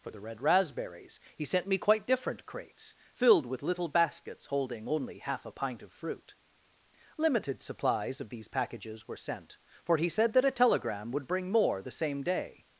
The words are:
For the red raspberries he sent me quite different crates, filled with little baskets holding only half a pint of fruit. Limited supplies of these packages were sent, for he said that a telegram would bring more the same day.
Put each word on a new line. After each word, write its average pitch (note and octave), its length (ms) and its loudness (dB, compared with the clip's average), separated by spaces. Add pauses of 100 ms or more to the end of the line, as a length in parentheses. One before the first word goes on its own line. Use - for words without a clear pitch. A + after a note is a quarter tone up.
For A#2 100 -12
the G#2+ 80 -14
red A2 220 -10
raspberries C3 760 0 (180)
he D3+ 80 -4
sent F3+ 220 2
me G3 100 0
quite G#3 300 2
different F3+ 380 -2
crates, - 500 -10 (180)
filled G#3 320 6
with B2 160 -6
little F3+ 260 -2
baskets D3+ 600 -2
holding B2 400 -4
only B2+ 320 -2
half C3 260 -6
a A2 60 -8
pint B2 320 -6
of G2 80 -18
fruit. - 440 -8 (840)
Limited C4 440 0
supplies A#2+ 580 -2
of A2+ 100 -6
these A2 180 -10
packages A2 600 -6
were A2 100 -8
sent, G2+ 420 -6 (260)
for E3+ 120 4
he E3 120 0
said G#3+ 240 4
that B3+ 120 4
a C4+ 60 4
telegram A#2 600 4
would C3+ 160 -2
bring F#3 240 -2
more C#3+ 320 2
the B2+ 80 -8
same C#3+ 320 -2
day. C#3 420 -4 (140)